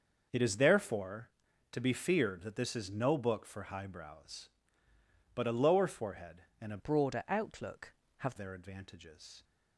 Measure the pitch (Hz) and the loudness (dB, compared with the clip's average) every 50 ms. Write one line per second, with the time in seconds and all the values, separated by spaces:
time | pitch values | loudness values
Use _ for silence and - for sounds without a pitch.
0 | _ _ _ _ _ _ - 123 120 113 101 104 135 156 196 202 - - 117 104 | _ _ _ _ _ _ 2 2 2 2 4 6 8 8 8 6 4 0 -2 -2
1 | 92 92 98 110 120 _ _ _ _ _ _ _ _ _ - 135 120 127 120 - | -2 -6 -10 -12 -14 _ _ _ _ _ _ _ _ _ -8 0 0 2 0 2
2 | - - 185 170 123 101 92 87 87 110 98 - 123 - - 123 101 92 101 104 | 2 2 4 4 4 2 0 -4 -8 -8 -4 -4 -4 -2 -4 -6 -6 -6 -2 2
3 | 120 135 160 156 110 120 110 98 - - - 104 98 - 101 95 98 98 87 90 | 2 2 2 4 2 0 0 0 -4 -12 -12 -12 -10 -8 -8 -8 -8 -10 -12 -12
4 | 80 76 78 78 - - - - - _ _ _ _ _ _ _ _ _ _ _ | -14 -14 -16 -18 -16 -16 -14 -16 -16 _ _ _ _ _ _ _ _ _ _ _
5 | _ _ _ _ _ _ _ 123 117 117 117 117 135 156 180 196 190 160 - - | _ _ _ _ _ _ _ -2 0 0 2 4 6 6 6 6 4 2 -2 -6
6 | 117 101 87 95 87 85 82 85 87 _ _ _ 113 104 107 95 _ - 151 151 | -8 -8 -8 -10 -14 -16 -18 -20 -20 _ _ _ -10 -10 -10 -8 _ 0 2 2
7 | 143 135 120 117 - - 190 214 214 - - - - 95 - - - - _ _ | 2 2 0 -4 -4 -2 -2 -2 -2 -4 -8 -10 -10 -10 -10 -12 -16 -20 _ _
8 | _ _ _ _ - 131 - - 101 95 95 92 87 98 95 95 95 - - 85 | _ _ _ _ -6 -6 -6 -6 -10 -10 -10 -10 -12 -12 -12 -12 -12 -14 -16 -18
9 | - 82 76 - - - - - _ _ _ _ _ _ _ | -18 -20 -20 -20 -20 -20 -20 -20 _ _ _ _ _ _ _